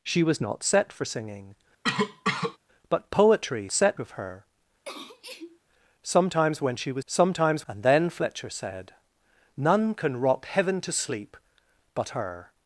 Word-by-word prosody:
She 170 Hz, -, +2 dB
was 160 Hz, -2 st, +1 dB
not -, -, -5 dB
set 200 Hz, 0 st, +4 dB
for 145 Hz, -, -7 dB
singing, 100 Hz, -5 st, -9 dB, 1.3 s
but -, -, -2 dB
poetry 200 Hz, -, +4 dB
set 200 Hz, 0 st, +4 dB
of -, -, -9 dB
her; -, -, -11 dB, 1.6 s
sometimes 160 Hz, -4 st, +2 dB
when 130 Hz, -4 st, -1 dB
she 135 Hz, -, -5 dB
was 135 Hz, 0 st, -6 dB
sometimes, 160 Hz, -3 st, +2 dB
and 105 Hz, 0 st, -12 dB
then 150 Hz, +7 st, +6 dB
Fletcher -, -, -5 dB
said 95 Hz, -1 st, -10 dB, 0.6 s
None 205 Hz, +10 st, +3 dB
can 150 Hz, -9 st, -2 dB
rock 130 Hz, +1 st, +1 dB
Heaven 190 Hz, -1 st, 0 dB
to 175 Hz, 0 st, -6 dB
sleep 105 Hz, -10 st, -3 dB, 0.6 s
but -, -, -4 dB
her. 90 Hz, -1 st, -8 dB
155 Hz, 135 wpm, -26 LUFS, 120-180 Hz, 1.6 s, then